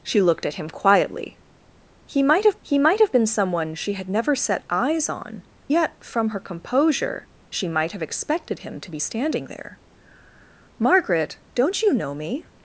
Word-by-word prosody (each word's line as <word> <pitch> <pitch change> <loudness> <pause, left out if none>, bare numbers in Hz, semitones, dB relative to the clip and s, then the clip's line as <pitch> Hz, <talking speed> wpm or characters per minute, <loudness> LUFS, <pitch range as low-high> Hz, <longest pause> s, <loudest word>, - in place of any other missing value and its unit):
She 210 - +2
looked 170 -3 +2
at 145 - -3
him 155 -3 -7
quietly. 200 +4 +2 0.7
He 280 -2 0
might 305 +8 +5
have 425 -3 +5
he 285 -1 0
might 315 +8 +5
have 435 -2 +5
been 240 -4 +4
someone 180 -7 -1
she 200 +5 -3
had 190 -1 -8
never 230 +9 +1
set 205 -7 -1
eyes 295 - +1
on, - - -9 0.2
yet 320 +2 0
from 225 -2 -1
her 200 -2 -5
composure 255 - -1 0.2
she 185 - -3
might 160 0 -1
have 200 - -10
expected 300 - -3
him - - -10
to - - -13
be 155 -2 -8
standing 235 - -2
there. - - -14 1.0
"Margaret, 175 - +3 0.2
don't 295 - +1
you 425 -6 +4
know 175 - -2
me?" 195 - -6
225 Hz, 175 wpm, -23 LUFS, -, 1.0 s, might